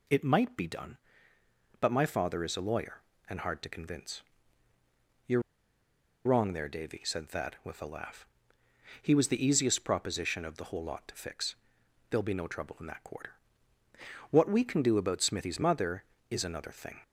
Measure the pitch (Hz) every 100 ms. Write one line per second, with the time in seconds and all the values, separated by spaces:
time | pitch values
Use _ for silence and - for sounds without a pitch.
0 | _ 139 139 156 247 - 85 - 71 123
1 | _ - _ _ _ _ _ _ 120 123
2 | 151 - 90 85 82 - 95 113 - -
3 | _ _ - 95 90 80 - - 82 80
4 | - - _ _ _ _ _ _ _ _
5 | _ _ - 123 - _ _ _ _ _
6 | _ _ 123 123 101 85 73 82 80 -
7 | - 85 78 87 65 - 85 - 76 78
8 | - - - _ _ _ _ _ - -
9 | - 147 135 131 135 139 127 - - 95
10 | 98 85 82 - 82 80 85 87 82 71
11 | - - - - - - _ _ _ _
12 | _ 113 104 95 82 - 76 - 80 -
13 | - - - - _ _ _ _ _ -
14 | - - - 147 185 208 247 170 120 107
15 | 95 87 - 101 90 85 156 160 87 90
16 | _ _ _ 104 87 80 - - - -
17 | -